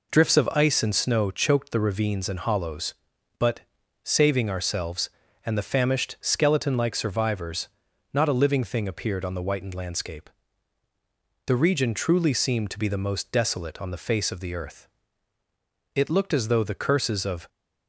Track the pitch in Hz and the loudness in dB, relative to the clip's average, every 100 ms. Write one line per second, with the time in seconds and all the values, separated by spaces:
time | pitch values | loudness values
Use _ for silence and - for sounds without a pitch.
0 | _ 151 160 - 120 151 151 - 110 101 | _ 4 6 4 4 2 2 2 0 0
1 | - 117 101 - - 143 - 117 104 95 | 2 2 2 0 2 2 2 0 0 0
2 | 107 101 92 92 117 104 85 76 - - | 0 0 -4 -4 -2 -2 -2 -6 -8 -10
3 | _ _ _ _ 120 - _ _ _ _ | _ _ _ _ 0 0 _ _ _ _
4 | - - 151 131 110 92 - 98 85 87 | -4 4 4 4 0 -2 -2 -4 -4 -6
5 | - _ _ _ - 107 - 135 127 131 | -8 _ _ _ -2 -2 0 0 2 0
6 | - - - - 147 151 143 127 117 - | -4 -8 -4 2 2 2 0 0 -2 -2
7 | 107 98 110 98 85 82 - _ _ _ | -4 0 0 -2 -4 -8 -10 _ _ _
8 | _ 139 147 123 139 139 117 117 101 - | _ 0 2 4 4 2 0 -2 -4 -4
9 | 110 95 92 92 90 98 95 92 90 87 | -2 -2 -2 -4 -2 -4 -4 -6 -6 -6
10 | - 78 - _ _ _ _ _ _ _ | -8 -12 -16 _ _ _ _ _ _ _
11 | _ _ _ _ - 123 175 160 123 107 | _ _ _ _ -2 2 4 2 0 0
12 | - 180 165 123 - 120 104 104 104 98 | 2 2 2 0 0 0 -2 -2 -2 0
13 | 98 98 - 120 113 - 82 - 92 90 | -2 -4 0 0 0 -4 -8 -8 -8 -8
14 | - 113 - 92 90 87 73 - _ _ | -2 -2 -2 -6 -6 -6 -8 -12 _ _
15 | _ _ _ _ _ _ _ _ _ - | _ _ _ _ _ _ _ _ _ -2
16 | 139 170 196 139 110 117 101 101 - 143 | 2 2 2 0 2 2 2 -2 0 0
17 | - 101 98 87 - _ _ _ | 0 -2 -2 -6 -10 _ _ _